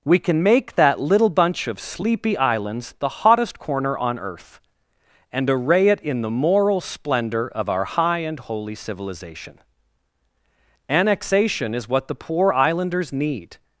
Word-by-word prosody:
We 170 +5 +5
can 170 -3 0
make 225 +8 +3
that 140 -1 +5
little 205 +9 +4
bunch 175 -4 +1
of 110 -5 -6
sleepy 220 +2 -2
islands 115 - -2
the 140 -2 -5
hottest 230 +1 +4
corner 135 -2 -3
on 120 -1 -3
earth, 95 -6 -12 0.7
and 130 +1 -2
array 165 +10 +4
it 205 - +2
in 140 -6 -3
the 110 -1 -4
moral 185 - +2
splendor 120 -7 -3
of 110 -3 -5
our 95 +1 -1
high 170 - 0
and 155 -2 -6
holy 110 -2 -8
civilization. 95 -6 -11 1.3
Annexation 195 - +1
is 120 -3 -6
what 135 +2 -1
the - - -6
poor 185 +4 +1
islanders 175 +3 0
need! 135 - -5
140 Hz, 150 wpm, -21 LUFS, 115-180 Hz, 1.3 s, We